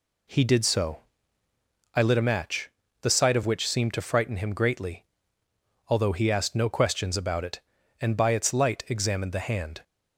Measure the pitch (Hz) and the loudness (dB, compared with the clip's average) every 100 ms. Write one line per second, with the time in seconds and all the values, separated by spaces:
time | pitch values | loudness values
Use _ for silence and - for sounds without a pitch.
0 | _ _ _ - 123 123 110 - 82 78 | _ _ _ 0 4 4 4 0 -2 -6
1 | _ _ _ _ _ _ _ _ _ - | _ _ _ _ _ _ _ _ _ 0
2 | 117 117 117 107 82 - - _ _ _ | 4 4 2 0 -2 -8 -8 _ _ _
3 | 107 - 127 123 107 110 - 127 117 - | 0 4 4 4 0 -2 0 0 0 -2
4 | - 120 117 101 107 95 113 123 92 85 | 0 0 0 -4 -4 0 0 0 -8 -10
5 | _ _ _ _ _ _ _ _ _ 117 | _ _ _ _ _ _ _ _ _ 0
6 | 107 90 110 104 - 113 113 - 120 - | 2 2 0 0 -2 -2 -2 2 0 0
7 | 95 92 92 85 90 - _ _ _ _ | -4 -4 -2 -4 -6 -12 _ _ _ _
8 | 117 110 113 113 - 123 135 107 - 113 | -2 2 2 2 0 0 0 -2 -6 -4
9 | 104 95 95 92 - 107 80 80 _ _ | -2 -2 -4 -6 -4 -4 -6 -12 _ _
10 | _ | _